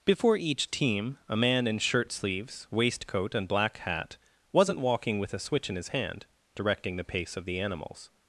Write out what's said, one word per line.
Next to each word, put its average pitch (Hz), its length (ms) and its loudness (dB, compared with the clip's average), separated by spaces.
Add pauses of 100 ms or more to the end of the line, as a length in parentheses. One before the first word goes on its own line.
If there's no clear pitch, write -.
Before 220 320 6
each 156 360 -2
team, 117 480 0 (100)
a 110 80 2
man 123 300 4
in 110 100 0
shirt - 340 0
sleeves, 98 600 -6
waistcoat, 107 640 0
and 95 140 -2
black 101 280 2
hat, - 380 -6 (380)
wasn't 185 260 6
walking 117 400 0
with 98 140 -2
a 98 60 -6
switch - 300 -2
in 95 60 -4
his 90 140 -6
hand, 95 360 -4 (300)
directing 98 400 0
the 90 80 -4
pace - 320 -4
of 92 80 -6
the 90 160 -4
animals. 98 500 -6 (180)